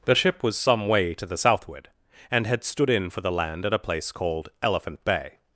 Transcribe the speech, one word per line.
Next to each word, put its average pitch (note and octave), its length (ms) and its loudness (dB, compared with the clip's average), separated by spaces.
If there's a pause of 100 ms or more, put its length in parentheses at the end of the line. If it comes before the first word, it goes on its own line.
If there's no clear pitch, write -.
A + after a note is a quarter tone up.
The B2+ 100 4
ship - 280 0
was A2 140 0
some A2+ 300 2
way G2 260 2
to F#2 140 -8
the F2 100 -6
southward, F2 520 0 (420)
and A#2 160 0
had A#2 160 0
stood - 260 0
in F#2+ 220 0
for F#2 100 -8
the F#2 100 -2
land E2 340 -2
at G2 80 0
a - 60 0
place E2 320 -4
called D#2+ 380 -4 (140)
Elephant F2+ 420 -2
Bay. D#2 360 -2 (140)